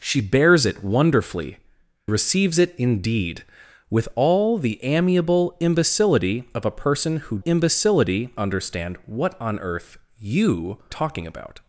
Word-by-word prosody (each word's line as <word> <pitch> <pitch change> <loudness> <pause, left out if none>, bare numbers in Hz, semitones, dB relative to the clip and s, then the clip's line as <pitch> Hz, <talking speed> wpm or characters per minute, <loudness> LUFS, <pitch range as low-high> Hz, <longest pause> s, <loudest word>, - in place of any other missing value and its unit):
She 140 - 0
bears 145 - +5
it - - -3
wonderfully. 100 - 0 0.5
Receives 175 - +1
it 175 0 +3
indeed 115 -7 -2 0.5
with 115 +1 0
all 190 - +3
the 115 - -4
amiable 175 +4 +1
imbecility 165 - +2
of - - -7
a - - 0
person 145 +3 -2
who 115 -8 -7
imbecility 165 - +2
understand 95 -3 -5
what 145 +13 -4
on 110 -3 -5
earth 85 -2 -9 0.2
you 110 - -2
talking 150 - -6
about. 80 - -16
130 Hz, 125 wpm, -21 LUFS, -, 0.5 s, bears